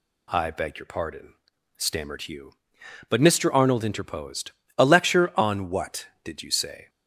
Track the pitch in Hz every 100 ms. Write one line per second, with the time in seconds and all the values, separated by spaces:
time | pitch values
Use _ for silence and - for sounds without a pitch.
0 | _ _ - 87 82 78 78 - - 87
1 | 80 76 - _ _ _ _ _ - 82
2 | 73 71 - 73 67 _ _ _ - -
3 | - 117 160 - 175 135 131 123 110 101
4 | - 80 69 69 - _ _ - 135 175
5 | - 185 175 - 107 101 92 92 - -
6 | - _ - 73 71 - 73 71 - _